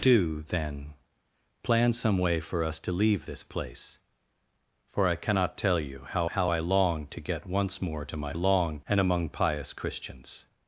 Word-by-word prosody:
Do, 90 -12 +5
then, 75 -3 -4 0.7
plan 120 0 +4
some 115 -4 +3
way 85 -2 +2
for 80 +1 -2
us 80 0 -2
to 85 - -3
leave 105 +2 +2
this - - -6
place, - - -6 0.9
for 95 -3 +2
I 85 - +1
cannot 95 -1 +1
tell 95 -4 +3
you 70 -3 -5
how 85 -2 0
how 90 -1 +1
I 85 -1 +2
long 85 -3 +2
to - - -9
get - - -4
once 95 +1 0
more 80 -5 -3
to 75 - -7
my 75 -1 -4
long, 85 -3 +2
and 100 -1 +3
among 90 -4 +2
pious 75 -1 0
Christians." 65 -1 -7
85 Hz, 175 wpm, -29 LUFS, 80-95 Hz, 0.9 s, Do